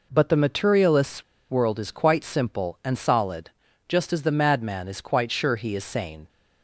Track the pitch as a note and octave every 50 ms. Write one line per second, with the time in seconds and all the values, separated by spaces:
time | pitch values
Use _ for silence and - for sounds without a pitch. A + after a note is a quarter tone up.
0 | _ _ - D3+ D3 - E3 D3 D3 C3+ - - - G#3 G3+ G3 F#3+ F3 D#3 C#3+
1 | C#3 - - - - _ _ _ _ _ C3 B2+ A#2+ A2+ G#2+ A2 G#2+ - - -
2 | - D#3 D#3+ D#3+ - - - D3+ B2+ A2+ _ G2+ F#2 F2 E2 _ - C3 C3 -
3 | - - B2+ A#2 G#2 F#2+ F2 E2 E2 - _ _ _ _ _ _ _ - E3+ F3+
4 | E3 - F3+ D#3+ C#3 D#3 D3 D3+ D3 D3 C#3+ B2+ A2+ G#2+ G2 F#2+ F2+ F#2+ F#2+ -
5 | - - - B2+ A#2+ A#2 - - - C#3+ A#2+ G#2+ A#2+ A2+ G2+ G2 F#2+ - - A#2+
6 | F#2+ D#2+ D#2 D#2 D#2 _ _ _ _ _ _ _